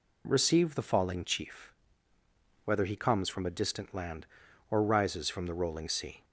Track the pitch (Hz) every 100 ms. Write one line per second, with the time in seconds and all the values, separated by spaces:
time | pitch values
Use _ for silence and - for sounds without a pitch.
0 | _ _ - 131 - 165 170 - - 104
1 | 92 90 - - - - - _ _ _
2 | _ _ _ _ _ _ - 107 95 101
3 | - 107 92 - 90 87 104 - 101 98
4 | 85 82 - - - - _ 110 107 107
5 | 98 87 73 - 87 85 85 78 78 -
6 | 73 - _